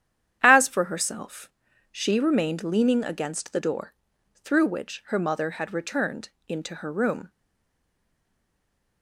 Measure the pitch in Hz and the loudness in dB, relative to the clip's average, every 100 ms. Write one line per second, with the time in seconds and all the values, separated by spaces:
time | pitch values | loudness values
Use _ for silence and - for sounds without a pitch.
0 | _ _ _ _ 240 269 262 - 180 175 | _ _ _ _ 8 8 6 -2 -2 -4
1 | - - - - - _ _ _ _ - | -6 -6 -14 -16 -20 _ _ _ _ -4
2 | - 214 302 262 156 170 170 196 240 240 | 0 2 4 2 0 -2 0 2 4 2
3 | - 160 147 160 - - 165 - - _ | -2 -6 -6 -6 -6 -4 -2 -4 -8 _
4 | _ _ _ _ - 302 302 175 - - | _ _ _ _ 0 2 2 -2 -8 -14
5 | - 208 165 156 156 - 160 170 165 285 | -4 -2 0 -2 -4 -4 -6 -6 -4 -4
6 | 202 - - _ - 165 156 165 156 165 | -4 -6 -16 _ -10 -8 -8 -10 -8 -2
7 | 233 - - _ _ _ _ _ _ _ | -2 -2 -10 _ _ _ _ _ _ _
8 | _ _ _ _ _ _ _ _ _ _ | _ _ _ _ _ _ _ _ _ _